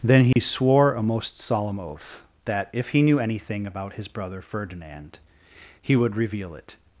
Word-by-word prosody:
Then 130 +2 +7
he 125 0 +5
swore 135 +4 +4
a 115 - -4
most 115 0 -2
solemn 105 -4 -2
oath 75 -5 -13 0.2
that 100 0 -3
if 120 +1 -4
he 145 +2 +4
knew 150 -1 +5
anything 110 -2 -5
about 95 +1 -9
his 105 -3 -9
brother 95 -2 -10
Ferdinand 85 -8 -11 0.6
he 135 - +2
would 120 -4 +2
reveal 105 -7 -4
it. - - -16
110 Hz, 170 wpm, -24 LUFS, 95-120 Hz, 0.6 s, Then